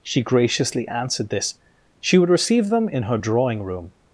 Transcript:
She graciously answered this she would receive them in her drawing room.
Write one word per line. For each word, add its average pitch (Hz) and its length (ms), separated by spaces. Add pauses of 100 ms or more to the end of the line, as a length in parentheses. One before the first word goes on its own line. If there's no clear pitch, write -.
She - 200
graciously 120 640
answered 120 420
this - 260 (440)
she - 180
would 175 120
receive 202 400
them 226 200
in 123 140
her 117 140
drawing 110 460
room. 90 300 (220)